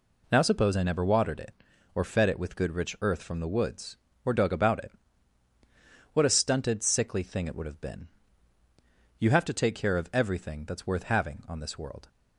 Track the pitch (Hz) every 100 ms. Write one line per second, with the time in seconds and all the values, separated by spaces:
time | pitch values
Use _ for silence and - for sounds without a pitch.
0 | _ _ _ 123 160 214 104 98 90 85
1 | 90 110 87 76 - _ - _ _ -
2 | 90 - 101 - 87 - 90 85 82 -
3 | 104 85 - 85 82 107 85 - - -
4 | _ _ - 117 95 85 107 120 - _
5 | _ _ _ _ _ _ _ _ - -
6 | _ - 147 - - 131 127 107 - -
7 | 110 98 90 98 82 - 78 76 67 50
8 | 82 _ _ _ _ _ _ _ _ _
9 | _ _ 110 156 165 131 117 - 104 90
10 | 85 127 110 90 - 76 80 90 - 92
11 | - 113 80 73 - 80 76 - 76 -
12 | - _ _